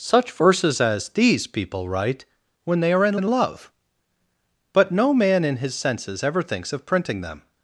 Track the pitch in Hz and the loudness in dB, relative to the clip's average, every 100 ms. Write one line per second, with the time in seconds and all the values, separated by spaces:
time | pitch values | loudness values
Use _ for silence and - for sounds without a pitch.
0 | - 240 247 - 165 180 165 131 120 104 | 4 2 2 2 4 4 0 2 0 0
1 | - - 233 135 - - 95 95 92 95 | -4 2 2 2 -2 -6 -6 -6 -4 -2
2 | 107 135 - _ _ _ - 175 165 180 | -2 -4 -12 _ _ _ -4 0 2 2
3 | 208 202 196 254 - - - _ _ _ | 2 0 -2 0 -2 -4 -20 _ _ _
4 | _ _ _ _ _ _ _ 190 190 180 | _ _ _ _ _ _ _ 2 2 2
5 | 269 269 196 190 151 131 135 - 143 113 | 2 2 2 2 0 -2 -4 -4 -4 -4
6 | - 95 139 175 170 95 90 143 - 185 | -6 -6 -4 -4 -4 -6 -6 -10 -2 -2
7 | 175 101 87 73 _ _ | -2 -6 -8 -14 _ _